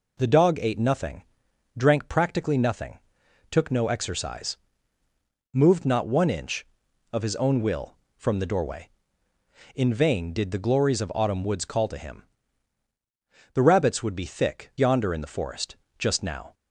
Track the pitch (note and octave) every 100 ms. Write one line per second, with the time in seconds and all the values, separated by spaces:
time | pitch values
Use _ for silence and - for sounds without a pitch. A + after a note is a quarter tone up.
0 | _ - B2 D3 F3 D#3+ A2+ G#2+ A#2+ C3+
1 | D2+ D2+ _ _ _ _ _ A#2+ C3+ D3
2 | - - E3+ F3+ D3+ C#3 A#2+ G#2+ C2 -
3 | _ _ _ _ _ D#3+ D#3+ B2+ A#2 A#2
4 | - F2 C#2 A#1 - - _ _ _ _
5 | _ _ _ _ _ C3 D3+ F3+ C3+ B2
6 | G#2 C3 F3 E2+ B1+ - - _ _ _
7 | _ A#2 G#2+ - C3 C3+ G#2+ D#2 - _
8 | _ _ - G2 F#2 G2 D2 C2+ - _
9 | _ _ _ _ _ _ - - B2+ A2
10 | D#3 G#2 E2+ E2+ G2 G2 A2 C3+ C#3+ A#2
11 | G2 - G#2+ F#2+ G2 F#2+ - A#2 A2 -
12 | D2+ A1 _ _ _ _ _ _ _ _
13 | _ _ _ _ _ - C3 F#3 C3+ -
14 | A2+ F#2 F2 - C3 - - - B2+ C3
15 | G2+ E2 D2 - C#2+ - - - _ _
16 | A2+ - F#2 C#2 - _ _